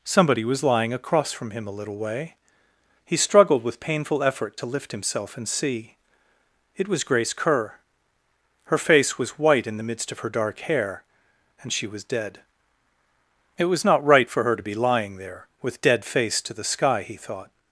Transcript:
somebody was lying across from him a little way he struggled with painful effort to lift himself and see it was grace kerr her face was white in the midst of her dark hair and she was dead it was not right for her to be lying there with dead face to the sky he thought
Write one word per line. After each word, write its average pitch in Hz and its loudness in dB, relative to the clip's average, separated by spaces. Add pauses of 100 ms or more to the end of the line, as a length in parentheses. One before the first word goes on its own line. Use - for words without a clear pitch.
somebody 139 4
was 131 -2
lying 117 2
across 147 -2
from 117 -10
him 107 -10
a 101 -10
little 104 -10
way 113 -6 (680)
he 170 -2
struggled 165 6
with 117 -4
painful 151 -2
effort 131 -2
to - -8
lift 131 -6
himself 104 -6
and 120 -10
see 113 -4 (800)
it 196 -2
was 185 -2
grace 117 0
kerr 127 0 (920)
her 160 2
face 143 4
was 123 -6
white 147 4
in 110 -6
the 107 -8
midst 113 -8
of - -10
her 151 -6
dark 107 -4
hair 107 -4 (600)
and 123 -8
she - -6
was 101 -12
dead 107 -6 (1160)
it 175 0
was 175 0
not 156 4
right 139 8
for 123 -2
her 117 2
to 101 -10
be 104 -8
lying 110 -2
there 92 -14 (160)
with - -6
dead 120 4
face 117 -2
to - -14
the 104 -12
sky 127 0
he 98 -12
thought 95 -12 (220)